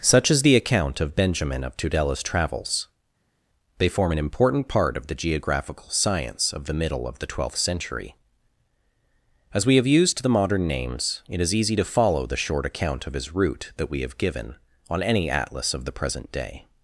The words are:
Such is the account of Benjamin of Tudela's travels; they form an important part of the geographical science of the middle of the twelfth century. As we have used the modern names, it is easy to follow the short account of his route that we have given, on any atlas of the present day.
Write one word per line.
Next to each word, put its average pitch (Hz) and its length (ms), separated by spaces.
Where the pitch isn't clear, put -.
Such - 280
is 143 100
the 139 140
account 92 440
of 76 160
Benjamin 80 480
of 65 140
Tudela's 73 460
travels; - 640
they 92 100
form 90 240
an 78 80
important 127 480
part 76 300
of - 100
the 73 80
geographical 73 760
science 80 640
of 71 120
the 78 80
middle 76 340
of 62 140
the - 60
twelfth - 300
century. 64 600
As - 120
we 131 120
have 127 100
used 165 340
the 127 160
modern 98 300
names, 62 600
it 87 120
is 87 140
easy 110 220
to 95 80
follow 82 420
the - 160
short 71 240
account 69 400
of 65 60
his 67 180
route 85 460
that 76 140
we 71 100
have 64 160
given, 65 400
on 90 120
any 95 280
atlas 67 420
of 64 120
the 69 140
present - 340
day. 55 340